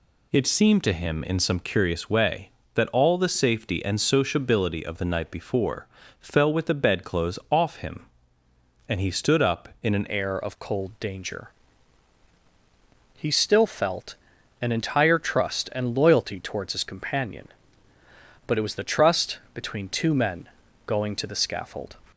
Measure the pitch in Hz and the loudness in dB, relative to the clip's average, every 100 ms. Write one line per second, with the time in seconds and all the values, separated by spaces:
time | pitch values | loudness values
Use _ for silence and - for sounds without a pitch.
0 | _ _ _ 139 127 - 214 208 - 82 | _ _ _ 0 2 4 6 6 2 -2
1 | 85 78 - 92 - 90 - 110 90 82 | -2 -4 -2 -2 0 -2 0 2 2 0
2 | - 110 104 - 95 _ _ - 113 120 | 0 2 2 0 -12 _ _ -2 0 4
3 | 151 180 185 - 127 113 - 85 - 104 | 4 2 0 2 2 0 -2 -4 -2 -2
4 | - 135 135 151 127 110 90 80 - 85 | 2 2 2 -2 2 2 2 -2 -8 -4
5 | 90 85 82 - - 127 92 60 - - | -2 0 -2 -10 -2 0 0 -4 -12 -20
6 | - _ - 147 147 160 156 151 123 92 | -20 _ 0 2 4 2 -2 0 2 0
7 | - 90 85 - - 151 165 - 80 90 | -2 -2 -2 -4 -2 0 0 -4 -12 -12
8 | - _ _ _ _ _ _ _ - 98 | -18 _ _ _ _ _ _ _ -6 -2
9 | 95 - - 156 113 85 - - 113 101 | -2 0 2 4 4 0 -6 -4 0 0
10 | - 101 98 95 107 - - 101 95 110 | -2 -4 -2 -4 -6 -10 -6 -6 -6 -8
11 | 104 95 90 - - _ _ _ _ _ | -8 -8 -10 -12 -16 _ _ _ _ _
12 | _ _ _ _ _ _ _ _ _ _ | _ _ _ _ _ _ _ _ _ _
13 | _ - 151 143 - 208 226 - 101 92 | _ -8 -2 0 4 4 4 0 -4 -4
14 | - - _ _ _ _ 120 113 - 143 | -12 -20 _ _ _ _ -2 -2 0 2
15 | 156 165 - 135 85 - - 131 127 120 | 4 2 0 -2 -2 -4 -6 -4 -2 4
16 | 160 143 - 98 - 104 95 - - 95 | 6 6 2 -10 -6 -6 -6 -6 -6 -8
17 | - 139 117 - - _ _ _ _ _ | -4 -4 -4 -8 -18 _ _ _ _ _
18 | _ - - - - 113 107 - - - | _ -20 -20 -20 -2 0 0 -4 -4 4
19 | 156 170 - - - - - 107 98 - | 4 4 -2 -6 -12 -12 -8 -8 -6 -2
20 | 165 143 110 85 - _ _ _ - 104 | 2 2 0 -2 -14 _ _ _ -2 -2
21 | 104 104 104 101 - 87 85 73 65 - | 0 -4 -6 -4 -4 -4 -8 -12 -12 -16
22 | - | -20